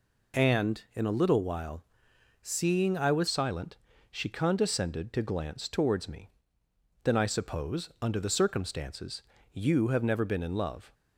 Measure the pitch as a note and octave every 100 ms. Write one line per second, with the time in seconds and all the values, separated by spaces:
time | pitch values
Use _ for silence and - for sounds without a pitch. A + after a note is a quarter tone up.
0 | _ _ _ C3 C3 A#2 G#2 A2 - -
1 | A2 A2 F#3 B2 F2+ E2+ D#2+ D#2+ _ _
2 | _ _ _ _ - - F3 F3+ F#3+ F3+
3 | C#3+ D3+ E3+ - C3+ E2+ E2+ - _ -
4 | _ - - - E3 F#3+ G3+ - F2+ E2
5 | G2+ - A2 F2+ D2+ - - - D3 G2
6 | - D2+ G2+ _ _ _ _ _ _ _
7 | - A#2 G#2+ - - E2+ E2 D3+ - _
8 | A2+ G#2 F#2+ - G3 G2+ F2+ - C#2 -
9 | F2 - _ - _ F#2+ A2 E3 A2+ B2+
10 | A2+ A2 G#2 F#2+ E2+ G2 F2+ A#1+ - _
11 | _